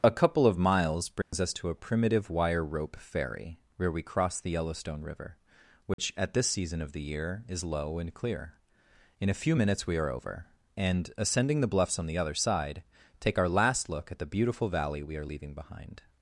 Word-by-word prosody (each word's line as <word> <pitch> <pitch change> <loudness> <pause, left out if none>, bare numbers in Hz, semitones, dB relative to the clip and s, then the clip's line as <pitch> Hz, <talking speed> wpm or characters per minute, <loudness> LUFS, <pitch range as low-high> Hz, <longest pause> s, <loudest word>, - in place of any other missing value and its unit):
A - - +11
couple 155 -6 +6
of 105 -6 +5
miles 90 -3 +3
brings - - -4
us - - +1
to - - -4
a 85 - -3
primitive 115 -2 +2
wire 85 0 +2
rope 75 0 -5
ferry, 85 0 -6 0.2
where 90 -1 +1
we 80 0 -3
cross 90 +1 0
the 90 - -5
Yellowstone 80 -2 -4
River, 85 - -11 0.5
which - - -1
at - - -2
this 125 0 +4
season 85 -6 -1
of 75 -2 -8
the 75 - -7
year 80 +9 -5
is 90 -1 -4
low 75 -1 -4
and 85 0 -6
clear; 105 -7 -5 0.7
in 100 - +1
a 100 - -2
few 160 +1 +4
minutes 100 -8 +3
we 85 -2 0
are 80 -1 +1
over, 60 -2 -7 0.3
and, 90 -3 0
ascending 125 +7 +3
the 125 - +3
bluffs 95 -2 +2
on 85 - -3
the 80 +2 -4
other 80 -4 0
side, 75 -1 0 0.4
take - - +1
our 90 -1 +4
last 110 +8 +4
look - - -6
at - - -12
the 75 - -7
beautiful 115 +1 +1
valley 75 -4 -2
we 80 +1 -8
are 75 - -7
leaving 75 0 -10
behind. 70 - -15
85 Hz, 205 wpm, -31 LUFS, 80-100 Hz, 0.7 s, A